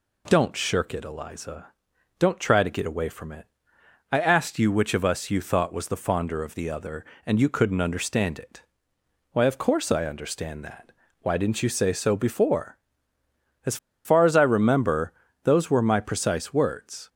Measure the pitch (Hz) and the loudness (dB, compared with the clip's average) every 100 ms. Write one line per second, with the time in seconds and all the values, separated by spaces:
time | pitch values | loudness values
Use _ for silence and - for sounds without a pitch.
0 | _ _ - 175 117 - - 92 - 73 | _ _ 2 4 4 -2 -2 0 -2 -8
1 | 76 76 78 85 - 80 - _ _ _ | -10 -12 -14 -14 -14 -14 -18 _ _ _
2 | _ _ 190 185 - 107 92 101 85 80 | _ _ 0 0 2 4 4 -2 -6 -4
3 | 80 - 80 78 - _ _ _ _ _ | -6 -6 -14 -14 -18 _ _ _ _ _
4 | _ 139 165 170 - - 110 101 101 98 | _ -2 2 2 0 0 2 2 0 0
5 | 92 87 - 98 - 92 85 87 - 95 | 0 -2 -2 -4 0 0 0 -6 -8 -6
6 | - 87 85 80 78 - 82 78 80 78 | -2 -2 -2 -6 -8 -8 -8 -8 -10 -12
7 | - - - 110 143 - 104 92 87 85 | -14 -16 -2 2 2 2 0 2 0 -2
8 | - 117 95 76 - - _ _ _ _ | -2 -2 -2 -4 -14 -20 _ _ _ _
9 | _ _ _ 123 127 - - 311 - 80 | _ _ _ 2 2 2 0 0 0 -2
10 | 80 73 73 - 80 76 73 - - _ | -2 -6 -12 -8 -8 -10 -14 -18 -20 _
11 | _ _ - 87 104 110 123 - 95 90 | _ _ -4 0 0 0 -2 0 0 0
12 | 110 104 120 - 285 - - - _ _ | 0 0 -2 2 2 2 -4 -20 _ _
13 | _ _ _ _ _ _ - - _ _ | _ _ _ _ _ _ -6 -6 _ _
14 | - 165 170 156 143 110 110 135 113 78 | 2 4 6 6 4 4 4 4 2 0
15 | 80 _ _ _ - 160 165 131 113 107 | -4 _ _ _ 2 2 4 2 4 2
16 | - 101 - 90 - 143 117 69 _ - | 0 -4 -2 -2 -2 -2 -2 -4 _ -20
17 | - | -18